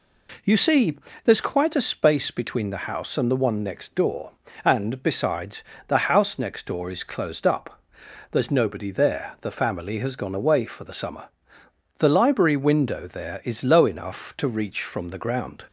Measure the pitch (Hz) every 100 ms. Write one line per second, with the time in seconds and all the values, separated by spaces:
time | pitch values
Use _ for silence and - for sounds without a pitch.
0 | _ _ - - - 214 - 302 202 -
1 | - - - 220 - - 311 285 - -
2 | 151 151 - - 117 123 104 95 - 82
3 | 87 - 120 131 131 107 101 - - -
4 | 160 71 - _ - - 175 123 101 127
5 | 160 - 113 87 98 - - - - 139
6 | - 165 202 - 113 - - 90 90 90
7 | - - 90 80 180 - - - _ -
8 | - - - 143 120 139 110 98 101 90
9 | 143 76 - - 110 - 123 90 87 107
10 | 131 123 98 95 131 147 113 - 85 -
11 | 90 76 - _ _ - _ _ _ _
12 | 151 160 254 254 170 143 147 151 127 78
13 | 87 90 85 92 - 110 127 165 131 87
14 | 95 92 - - 135 110 104 - - 104
15 | 90 92 117 123 73 76 -